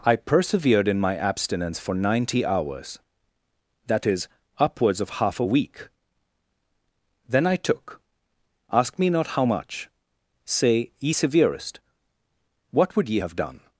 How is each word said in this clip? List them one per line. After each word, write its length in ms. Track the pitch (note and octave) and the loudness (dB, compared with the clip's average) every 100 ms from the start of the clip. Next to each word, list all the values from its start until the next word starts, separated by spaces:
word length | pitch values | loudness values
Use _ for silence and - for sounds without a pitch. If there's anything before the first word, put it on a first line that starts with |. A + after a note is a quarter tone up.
I 120 | - | 2
persevered 720 | A#2 - D#3 F3+ G3 C#3+ G#2 G2+ | 0 2 2 2 0 4 4 4
in 120 | G2 | 0
my 160 | F#2+ | 0
abstinence 640 | F#2 G2 - - F2+ F2 E2+ | 0 -2 -2 -4 -4 -4 -6
for 160 | - | -6
ninety 500 | F#2 G2+ A#2 A#2+ B2+ | -2 0 0 0 -2
hours; 540 | A2 F#2+ D2 C2+ - - _ _ _ _ _ _ _ _ | 0 -2 -4 -10 -12 -18 _ _ _ _ _ _ _ _
that 220 | - A2 A2 | -2 0 0
is, 200 | F#2 - _ _ - | -2 -6 _ _ -2
upwards 420 | D3 - A2+ F#2+ | -2 2 0 2
of 220 | G2+ - | -6 -2
half 180 | G#2+ - | -2 -2
a 60 | |
week. 440 | F2+ C3+ A#2+ - - _ _ _ _ _ _ _ _ _ _ _ _ _ - | 0 0 -2 -12 -20 _ _ _ _ _ _ _ _ _ _ _ _ _ 0
Then 160 | B2+ | 0
I 100 | F3 | 2
took, 460 | F#3 - - - - _ _ _ _ _ _ _ | -2 -2 -4 -6 -20 _ _ _ _ _ _ _
ask 260 | A2+ B2 - | 0 0 0
me 140 | F#3 | 0
not 260 | E3 D#3+ - | 0 -2 0
how 80 | |
much; 460 | B2+ G2 - - - _ _ _ _ _ - | 0 0 -4 -14 -16 _ _ _ _ _ -8
say, 460 | - B2 A#2 A#2 _ | 0 2 2 -2 _
ye 120 | C#3 | -4
severest, 720 | - D3 D#3 B2 D2 - - _ _ _ _ _ _ _ _ _ | 0 2 4 2 0 -12 -18 _ _ _ _ _ _ _ _ _
what 240 | B2+ F3+ | 0 2
would 140 | - C3+ | 0 0
ye 100 | |
have 220 | G#2+ F2 - | -2 -2 -4
done? 240 | D2 C2 _ | -6 -8 _